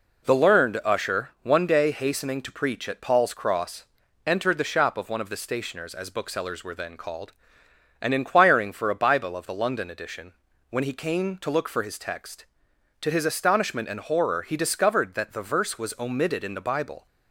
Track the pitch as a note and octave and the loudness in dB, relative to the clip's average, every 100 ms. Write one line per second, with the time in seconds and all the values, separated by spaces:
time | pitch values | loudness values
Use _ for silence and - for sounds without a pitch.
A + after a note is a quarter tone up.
0 | _ _ - C3 E3+ G#3 B2+ G#2 G#2 G2+ | _ _ 2 6 8 8 6 0 0 2
1 | - G2 B2+ _ A2+ D3+ F3 D3+ D3+ C#3 | 2 -2 -4 _ 2 2 4 4 2 0
2 | C3+ C#3+ C#3 C3+ - - C#3+ A2+ - - | -2 -2 -4 -6 -8 -4 -4 -4 -8 -10
3 | - B2 A#2+ - A2+ F2+ F2+ - _ _ | 2 2 2 -2 0 0 -2 -10 _ _
4 | _ _ - F3+ F#3 D#3+ - D#3+ C#3 - | _ _ -2 0 0 0 0 2 2 0
5 | G2 A2+ G2 G2+ - A#2+ A2+ F2+ E2+ - | -6 -6 -6 -8 -6 -6 -6 -10 -12 -10
6 | F#2 A2+ G#2 G#2 F2+ E2+ F2+ E2+ E2+ E2+ | -8 -8 -6 -6 -6 -8 -10 -8 -10 -10
7 | - E2 G2 _ _ _ _ _ _ _ | -10 -10 -12 _ _ _ _ _ _ _
8 | A#2+ C3+ C3 F3 F#3 C3 G2+ - G#2+ G2+ | -2 -2 4 8 8 6 2 -2 -2 2
9 | A#2+ C#3 F#2 F2+ - G2 A#2+ B2 F2 E2+ | 4 4 0 -8 -8 -2 -2 -2 -8 -10
10 | E2 - F2 _ _ _ _ A#2+ C#3 C3 | -12 -12 -16 _ _ _ _ -4 -4 -4
11 | D#3+ F3 F#3+ F#3 - D#3 - B2 G#2 - | -4 -2 -2 -4 -2 -2 0 -4 -4 -8
12 | - E2+ - - - _ _ _ _ _ | -8 -8 -10 -18 -20 _ _ _ _ _
13 | D#3 E3 D#3 - F3+ G#3 G#3 B2+ A2+ G#2 | -2 0 0 0 2 2 0 -4 -6 -8
14 | - D#3+ D3 E2+ - D#3 E3 - F#3 G#3+ | -2 0 2 0 -4 -4 -2 2 2 2
15 | G#2 G#2 G#2 A2 G2 D#3 G#3 - A2+ - | 0 -4 -6 -6 -2 -2 -2 -6 -8 -6
16 | B2 B2+ E3+ B2 G2 G2 G#2 C#3 C#3+ - | -4 -2 -2 -2 -6 -6 -4 -4 -4 -12
17 | _ _ _ | _ _ _